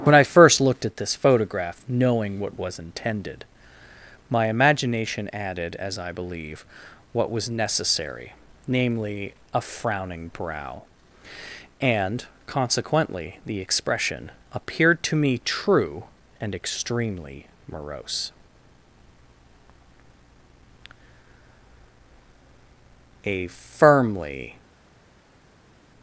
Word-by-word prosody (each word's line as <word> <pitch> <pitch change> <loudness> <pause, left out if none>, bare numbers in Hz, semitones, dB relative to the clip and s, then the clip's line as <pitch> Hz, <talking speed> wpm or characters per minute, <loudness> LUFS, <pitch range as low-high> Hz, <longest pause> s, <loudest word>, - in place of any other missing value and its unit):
When 150 0 +8
I 145 - +11
first 165 +2 +9
looked 135 -2 +2
at 110 - -5
this 100 - -2
photograph, 110 -9 +2
knowing 120 -6 0
what 100 - -7
was 90 -1 -7
intended, 95 +5 -7 0.9
my 115 -1 +2
imagination 115 -4 +2
added, 90 -4 -7
as 95 -1 -7
I 90 0 -8
believe, 85 -3 -10 0.5
what - - -1
was 115 0 -3
necessary, 110 - -1 0.3
namely, 115 -6 -2 0.2
a - - +2
frowning 95 -7 -6
brow; - - -9 1.0
and 115 -3 0 0.2
consequently - - -1
the 105 -3 -6
expression 95 - -1 0.2
appeared 165 +1 +3
to - - -1
me 135 -5 +1
true - - +1 0.4
and - - -7
extremely 90 - -5 0.2
morose. 75 -2 -7 4.9
A 95 -3 -3
firmly 100 - +3
105 Hz, 85 wpm, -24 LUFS, 90-125 Hz, 4.9 s, I